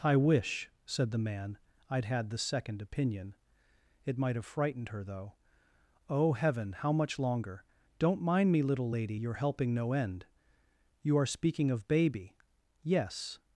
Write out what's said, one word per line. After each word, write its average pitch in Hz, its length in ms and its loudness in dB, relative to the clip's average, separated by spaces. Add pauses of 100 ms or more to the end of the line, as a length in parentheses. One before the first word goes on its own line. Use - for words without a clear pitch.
"I 147 120 6
wish," 139 540 2 (160)
said 120 260 -2
the 117 60 -2
man, 101 400 -4 (320)
"I'd 131 160 -2
had 117 240 -2
the 117 80 -6
second 113 440 -4
opinion. 101 540 -4 (680)
It 131 120 -4
might 127 180 0
have 117 100 -4
frightened 139 440 -4
her 107 140 -8
though. 98 300 -10 (760)
Oh, 151 240 2
heaven, 117 400 0
how 147 180 -2
much 156 280 0
longer! 117 440 -2 (360)
Don't 175 220 2
mind 180 300 4
me, 156 120 6
little 131 260 0
lady. 113 260 -2
You're 113 220 -4
helping 135 380 0
no 120 200 0
end. 101 340 -2 (760)
You 147 140 4
are 143 100 4
speaking 156 440 0
of 117 160 -2
baby. 147 480 0 (480)
Yes!" 151 560 -4 (180)